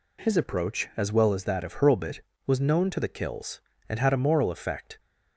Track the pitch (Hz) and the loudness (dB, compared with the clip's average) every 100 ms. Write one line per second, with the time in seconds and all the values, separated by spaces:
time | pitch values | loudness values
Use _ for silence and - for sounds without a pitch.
0 | _ - 226 196 - 92 90 - - - | _ -4 0 0 0 -2 -2 -4 -8 -4
1 | 104 110 110 95 - 95 87 - 143 110 | 0 4 4 2 -2 -4 -4 2 4 4
2 | 80 - _ _ - 131 139 160 190 170 | -2 -10 _ _ -2 0 2 2 0 -2
3 | 113 - 76 57 - - _ _ _ 113 | -4 -4 -6 -6 -10 -14 _ _ _ 0
4 | 135 131 135 160 104 82 - 73 _ - | 0 2 2 2 0 -2 -6 -6 _ -20
5 | _ _ _ | _ _ _